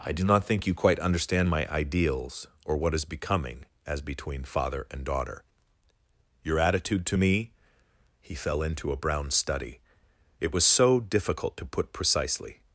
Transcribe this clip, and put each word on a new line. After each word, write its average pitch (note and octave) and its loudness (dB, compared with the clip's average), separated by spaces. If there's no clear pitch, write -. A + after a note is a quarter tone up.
I D#2+ -4
do E2 0
not G2+ 6
think G#2 0
you F#2+ 2
quite F2+ 4
understand F2 2
my D#2 0
ideals D2 -2
or D2+ 0
what D#2 0
is D2 -2
becoming C2 -4
as D2 -4
between C#2+ -8
father C2+ -4
and C2+ -8
daughter. C2+ -4
Your D#2 0
attitude F2 2
to G2 2
me" F#2+ 2
He - -12
fell D2+ -2
into D#2 -2
a C#2 -4
brown D2 -2
study. C2 -4
It G2 -2
was F2+ 2
so B2+ 6
difficult G2+ -2
to - -8
put - -4
precisely. - -2